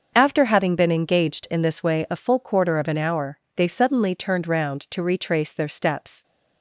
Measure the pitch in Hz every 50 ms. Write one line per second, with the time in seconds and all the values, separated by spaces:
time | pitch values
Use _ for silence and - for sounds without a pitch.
0 | _ _ _ 233 262 285 - 302 277 220 220 196 190 180 175 165 175 170 165 160
1 | 165 - 175 175 165 156 - - - - 165 170 165 160 156 - - 170 160 160
2 | 160 - 180 - - - 247 254 _ - - 190 185 175 160 151 151 160 156 156
3 | 156 160 170 156 143 135 147 _ _ _ _ - 175 175 - - 240 269 277 247
4 | 214 190 180 - - - 185 180 170 165 165 160 156 143 139 139 - _ - 196
5 | 170 175 185 196 - - 175 156 151 - - - 156 147 - - - 165 147 -
6 | _ - - - _ _ _ _ _ _ _ _